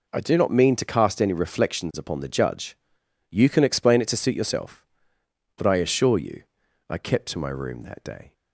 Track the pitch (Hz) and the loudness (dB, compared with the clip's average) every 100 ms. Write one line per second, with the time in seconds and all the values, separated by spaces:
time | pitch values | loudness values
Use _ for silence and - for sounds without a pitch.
0 | _ - - 170 - 123 131 123 - 120 | _ -8 0 2 4 4 4 2 0 2
1 | 104 - 101 85 85 - 117 - 85 78 | 2 2 -2 0 -4 -2 -2 -2 -8 -10
2 | - 76 69 - 98 - - - _ _ | -8 -8 -4 0 0 -2 -14 -16 _ _
3 | _ _ _ 95 135 - 135 - 127 120 | _ _ _ 2 4 4 2 2 4 4
4 | 117 113 - - 107 - - - _ _ | 2 -2 -2 -4 -4 -6 -8 -18 _ _
5 | _ _ _ _ _ _ 101 92 85 - | _ _ _ _ _ _ 0 2 0 0
6 | 131 104 50 - _ _ _ _ _ 85 | 2 2 -2 -14 _ _ _ _ _ -10
7 | - 123 - 87 71 67 65 60 - - | -2 -4 -2 -6 -6 -6 -8 -10 -14 -14
8 | - 50 - _ _ | -14 -14 -18 _ _